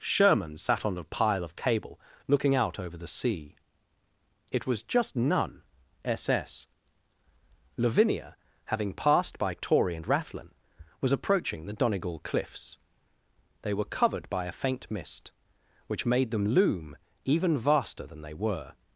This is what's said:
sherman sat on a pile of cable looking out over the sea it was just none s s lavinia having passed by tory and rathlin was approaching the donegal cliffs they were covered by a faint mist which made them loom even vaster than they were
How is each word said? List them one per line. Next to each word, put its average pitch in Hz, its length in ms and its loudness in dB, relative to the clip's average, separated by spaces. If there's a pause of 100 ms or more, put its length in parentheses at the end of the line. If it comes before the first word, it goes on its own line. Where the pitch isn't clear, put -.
sherman 104 540 4
sat - 260 0
on 98 140 0
a 87 60 -6
pile 101 400 0
of 85 120 -10
cable - 440 -2 (280)
looking 139 280 4
out 110 240 0
over 87 180 -8
the 82 100 -8
sea 82 480 -2 (960)
it - 180 -2
was 123 160 0
just - 320 0
none 127 460 0 (460)
s 117 240 -2
s 98 360 -2 (1080)
lavinia 120 600 2 (300)
having 104 280 -2
passed 156 440 2
by 92 220 0
tory 101 360 2
and 82 100 -8
rathlin 131 440 -2 (500)
was 127 100 2
approaching 135 560 0
the 104 60 -6
donegal 95 480 0
cliffs - 580 -4 (840)
they 104 120 -2
were 101 100 0
covered - 460 0
by 92 160 -2
a 87 120 -10
faint 131 300 -2
mist - 440 -8 (560)
which 107 180 -4
made 123 240 2
them 104 160 0
loom 104 540 2 (260)
even 160 320 2
vaster 120 500 0
than 76 140 -12
they 76 140 -8
were 82 380 -2 (240)